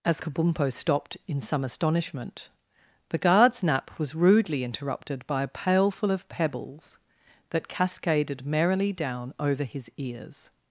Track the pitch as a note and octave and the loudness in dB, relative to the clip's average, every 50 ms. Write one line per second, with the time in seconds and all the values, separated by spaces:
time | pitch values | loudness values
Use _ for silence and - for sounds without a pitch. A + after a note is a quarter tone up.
0 | _ E3+ D#3+ - - E3 C3+ - D#3+ F3 D#3+ - D3 C3+ B2 - - - D3 D3 | _ 0 0 0 -2 -6 -2 0 0 0 2 0 -2 -2 -2 -2 0 0 0 0
1 | - - - - _ - C#3+ C#3+ - - D#3+ C#3 C#3 B2 - - E3 D3+ D#3+ E3+ | 0 -6 -16 -14 _ -6 -6 -6 -4 -2 -2 -2 -2 -4 -4 -2 0 0 0 0
2 | E3 - - B2+ A#2+ - _ - - - _ _ _ _ _ _ _ _ _ _ | -2 -4 -8 -8 -10 -10 _ -16 -20 -20 _ _ _ _ _ _ _ _ _ _
3 | _ _ - D#3 - F3 F3+ G3+ A#3 B3+ - - - E3+ C#3 C3+ - - - - | _ _ -6 2 4 4 6 8 6 6 4 2 0 2 0 0 -2 -8 -6 -6
4 | D#3 C3 D3+ D#3+ E3+ F3+ G#3 A3 G#3+ - D#3 C3 B2 B2 B2 - C#3+ C#3 C3+ - | -6 -4 0 4 6 6 6 6 4 2 -2 -4 -2 -4 -6 -6 -4 -6 -6 -6
5 | - - C#3+ B2+ - - D3 C3 C#3 C3+ - - - F#3 F#3 F#3 G3 G3+ G3 - | -6 -8 -8 -8 -4 -2 -2 -2 -2 -4 -6 -4 0 2 4 4 4 2 0 0
6 | - G3+ F#3+ F3+ - _ - - E3 D3 C3+ B2+ - B2+ C#3 D#3 - - - _ | 0 0 0 0 -4 _ -2 0 0 0 0 -4 -8 -8 -12 -14 -16 -18 -18 _
7 | _ _ _ _ _ _ _ _ _ _ - E3 - - - - F#3 F#3 - - | _ _ _ _ _ _ _ _ _ _ -4 -4 -4 -4 0 0 0 0 0 -4
8 | - F3 D#3 D3+ D3 C#3 C#3 C3+ C3 C#3+ D3+ D3+ E3 F3+ F#3+ F#3+ G3 G3+ G3 - | 0 2 2 2 2 0 -4 -6 -4 -2 0 2 2 2 2 2 0 -2 -2 -4
9 | D#3 C3 B2 B2 B2 B2+ - - D3 C#3+ C#3 C3 C#3+ A#2+ - C#3 A#2+ - _ - | -4 -4 -4 -6 -8 -8 -6 -2 0 0 0 0 -2 -6 -6 -10 -10 -10 _ -8
10 | C3+ B2 A#2+ A#2 - - - - - - _ _ _ _ | -8 -6 -6 -8 -12 -14 -16 -20 -20 -20 _ _ _ _